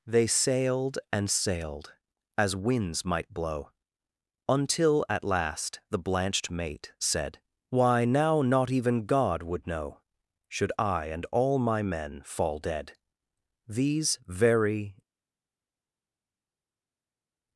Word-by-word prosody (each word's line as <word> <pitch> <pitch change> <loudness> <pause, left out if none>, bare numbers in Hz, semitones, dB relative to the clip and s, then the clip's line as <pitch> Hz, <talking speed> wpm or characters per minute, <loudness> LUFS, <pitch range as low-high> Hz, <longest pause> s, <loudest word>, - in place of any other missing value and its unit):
They 115 +1 +4
sailed 130 +3 +2 0.2
and 100 -1 0
sailed, 85 -8 -1 0.4
as 100 -3 +2
winds 100 -5 -1
might 85 -2 -2
blow; 80 -4 -6 0.8
Until 150 +3 +3
at - - -2
last - - -2
the - - -1
blanched 95 +1 -1
mate 85 -3 -7
said: - - 0 0.3
"Why, 125 -1 +4
now 150 +6 +4
not 130 -1 +3
even 120 -3 +1
God 110 -9 +2
would 85 +1 -7
know 80 -5 -7 0.5
Should - - -1
I 85 -6 0
and 80 +2 -7
all 135 +3 +2
my 110 -3 +1
men 75 -7 -6
fall 75 - -3
dead. 75 - -6 0.7
These 145 +7 +1
very 105 0 +2
105 Hz, 110 wpm, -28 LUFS, 85-130 Hz, 0.8 s, They